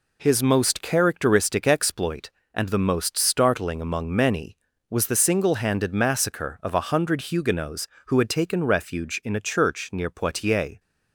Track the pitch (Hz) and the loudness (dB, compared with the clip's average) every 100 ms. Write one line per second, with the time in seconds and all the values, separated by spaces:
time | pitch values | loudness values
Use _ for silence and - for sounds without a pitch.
0 | _ _ 147 120 131 131 120 - - 165 | _ _ 2 4 4 4 2 -2 -2 2
1 | 175 - 131 104 - 101 135 151 - - | 2 2 4 4 4 0 2 2 0 -2
2 | 85 78 - _ _ - 101 101 95 85 | -4 -4 -14 _ _ -6 -2 0 2 0
3 | - - - - 127 123 90 80 82 82 | -2 -2 0 4 2 2 -4 -4 -4 -4
4 | 82 95 135 90 - _ _ _ _ 117 | -2 2 2 0 -6 _ _ _ _ -4
5 | - 117 - 185 190 131 113 101 98 101 | 0 0 2 2 2 0 0 0 0 0
6 | 123 131 - - 73 71 107 87 - 151 | 0 0 -4 -6 -10 -8 -2 -2 0 -2
7 | 165 156 - 170 135 87 76 78 - _ | 0 -4 -2 -2 0 -2 -4 -8 -12 _
8 | - 131 117 - 170 180 139 92 - 85 | 0 2 2 -2 -2 -2 2 0 0 -6
9 | 82 - 117 107 - - 120 - - 92 | -6 -8 -6 -6 -4 0 0 -2 -8 -6
10 | 87 - 87 - 104 107 76 - _ _ | -6 -4 -4 -2 0 0 -2 -10 _ _
11 | _ | _